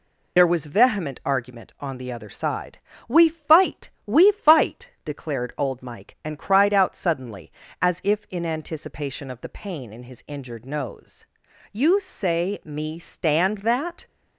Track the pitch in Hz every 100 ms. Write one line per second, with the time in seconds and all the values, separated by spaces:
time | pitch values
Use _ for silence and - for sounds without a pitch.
0 | _ _ _ 180 175 170 143 170 247 208
1 | 151 127 143 135 123 117 113 _ 139 127
2 | 127 120 107 - 156 113 69 - _ -
3 | - 277 330 - _ 330 381 - - _
4 | - 240 392 - - 320 123 - - _
5 | - 143 - 135 123 - 139 127 127 113
6 | - _ 156 151 - 196 202 202 185 -
7 | 185 143 127 101 - _ - - 180 175
8 | 196 208 _ 180 170 160 - 160 143 -
9 | 143 - 135 123 131 - 202 165 117 113
10 | 123 127 - 143 127 117 123 147 120 67
11 | - - - _ _ _ - 208 294 392
12 | - - 185 165 180 202 - 147 156 165
13 | - - 165 151 185 208 208 247 339 -
14 | - _ _